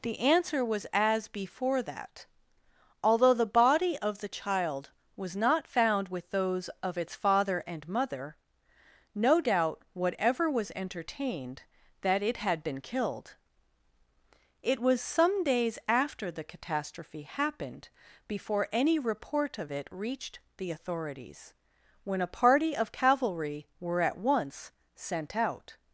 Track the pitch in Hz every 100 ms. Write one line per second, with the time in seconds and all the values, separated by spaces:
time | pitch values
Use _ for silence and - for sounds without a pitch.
0 | 233 - 254 339 339 285 240 208 202 202
1 | 214 220 214 208 190 - 254 269 - 135
2 | - - - _ _ _ _ _ _ _
3 | 214 226 254 240 226 233 247 311 359 311
4 | 208 202 202 - 208 190 170 139 139 _
5 | _ - 190 190 226 311 - 247 226 202
6 | 190 180 - 196 185 185 180 - 185 175
7 | 160 - 202 196 196 180 - 165 151 208
8 | 269 131 143 - _ _ _ _ _ _
9 | _ 202 233 330 269 185 160 - _ 180
10 | 180 - 226 254 330 254 202 - 190 180
11 | 165 - 277 170 127 135 - _ _ _
12 | 190 196 208 240 214 165 151 135 - 254
13 | 202 113 - - _ _ _ _ _ _
14 | _ _ _ _ _ _ 214 254 254 254
15 | - - 339 403 302 247 233 - - 233
16 | 285 - 190 160 151 - - 151 147 -
17 | 156 156 143 - 294 294 135 120 - _
18 | - - - 208 - 208 - 226 285 320
19 | 240 214 - 294 285 - 147 143 - 185
20 | 220 269 - - _ - 185 160 - 170
21 | 156 135 110 71 - _ _ _ _ _
22 | - 190 175 - 247 277 320 285 226 -
23 | 262 269 240 170 151 147 - _ 175 175
24 | 165 - 220 277 139 - - _ _ -
25 | - 170 151 220 214 131 - - _